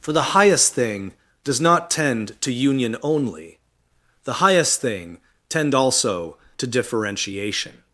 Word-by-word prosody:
For 155 - -5
the 160 -1 +1
highest 195 -3 +6
thing 105 -7 -4 0.3
does 140 0 -1
not 170 +1 +3
tend 125 -11 -1
to 130 - -1
union 125 -2 -1
only; 125 - -4 0.6
the - - -6
highest 185 -3 +4
thing, 85 -4 -7 0.3
tend 150 -4 0
also 130 -10 +1 0.2
to - - -4
differentiation. 100 - -4
130 Hz, 130 wpm, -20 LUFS, 100-155 Hz, 0.6 s, highest